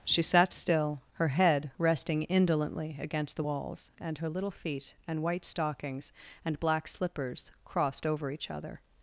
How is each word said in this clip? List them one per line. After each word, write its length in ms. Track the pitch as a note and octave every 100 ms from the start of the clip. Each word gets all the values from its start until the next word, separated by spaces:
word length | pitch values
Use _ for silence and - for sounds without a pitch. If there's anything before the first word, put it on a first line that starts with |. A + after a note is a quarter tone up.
She 180 | - -
sat 320 | D#3+ F3 F#3
still, 480 | - - D#3+ D3+ D3 _
her 160 | - D#3+
head 420 | C#3+ F#3 C#3+ D3 -
resting 460 | E3 D#3+ - D#3
indolently 720 | D#3 F#3 F3+ D3+ D3+ E3+ D#3 D3
against 360 | D3 D#3 D3 -
the 60 |
walls, 540 | D3 C#3+ C3+ D#3+ - -
and 180 | E3 D3+
her 120 | D#3+
little 220 | E3+ G3
feet 440 | - E3+ C#3 - - -
and 140 | D#3
white 240 | D#3+ F3+ -
stockings 680 | - D3+ D3 C#3+ C3+ - - - -
and 160 | E3 D3+
black 280 | D#3+ D#3 -
slippers 640 | - F3+ - C3 C#3+ - -
crossed 420 | - F3+ C#3 - D#3
over 240 | D3+ C#3+
each 180 | D3 -
other. 320 | D3+ D#3 - _ _